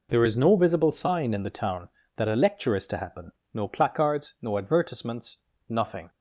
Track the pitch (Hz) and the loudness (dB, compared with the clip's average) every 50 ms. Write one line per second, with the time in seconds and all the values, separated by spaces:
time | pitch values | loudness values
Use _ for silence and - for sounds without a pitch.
0 | _ _ 117 117 117 113 104 117 131 170 214 185 180 170 170 160 - 151 - - | _ _ 2 4 4 4 4 4 4 4 6 6 4 4 4 4 2 2 0 0
1 | - - 185 - 147 120 107 101 95 101 - - - 101 92 87 87 - _ _ | -2 -2 0 0 0 -2 -2 -2 -4 -6 -6 -4 -4 -4 -4 -6 -10 -16 _ _
2 | _ _ _ - 113 107 110 117 165 202 202 - - 135 104 95 - - - 92 | _ _ _ -2 -2 0 2 2 2 2 0 0 -2 0 0 0 0 -4 -6 -6
3 | 95 87 - 90 87 87 _ _ _ _ - 113 101 95 - - 151 131 - - | -6 -8 -10 -16 -16 -16 _ _ _ _ -6 -6 -6 -6 0 0 0 0 2 0
4 | 156 147 147 147 - - _ _ - 113 104 101 98 - 156 170 165 - 127 - | 0 0 0 -2 -6 -10 _ _ -6 -2 -2 -2 -2 0 0 0 0 0 -6 -8
5 | - 117 117 120 - - - _ _ _ _ _ _ _ 113 113 107 - - 92 | -6 -6 -8 -6 -8 -10 -10 _ _ _ _ _ _ _ -2 -2 -2 -2 -6 -14
6 | 82 - _ _ | -14 -14 _ _